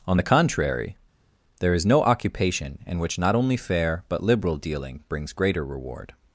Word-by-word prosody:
On 95 Hz, -1 st, +2 dB
the 90 Hz, -, +3 dB
contrary, -, -, +2 dB, 0.6 s
there 90 Hz, -1 st, +2 dB
is 85 Hz, +2 st, +1 dB
no 145 Hz, +8 st, +6 dB
occupation 90 Hz, -, 0 dB
in 85 Hz, -1 st, -5 dB
which 85 Hz, +1 st, -3 dB
not 95 Hz, +5 st, +2 dB
only 125 Hz, +1 st, +2 dB
fair 85 Hz, -6 st, -2 dB
but 85 Hz, 0 st, -3 dB
liberal 100 Hz, -9 st, +2 dB
dealing 70 Hz, -2 st, -8 dB
brings 75 Hz, -1 st, -6 dB
greater 95 Hz, -5 st, 0 dB
reward. 65 Hz, -3 st, -11 dB
90 Hz, 170 wpm, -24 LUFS, 75-95 Hz, 0.6 s, no